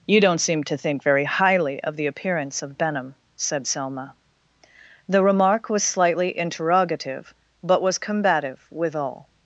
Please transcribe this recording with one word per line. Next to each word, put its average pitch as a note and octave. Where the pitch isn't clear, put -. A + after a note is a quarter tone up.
"You G#3
don't F3+
seem D#3
to D3+
think C#3+
very C#3+
highly F3
of D#3
the D3+
appearance D3
of C#3
Benham," C#3+
said C#3
Selma. C3+
The F#3+
remark G3
was G#3
slightly F3+
interrogative, E3+
but E3+
was F#3
combative F3
withal. D3+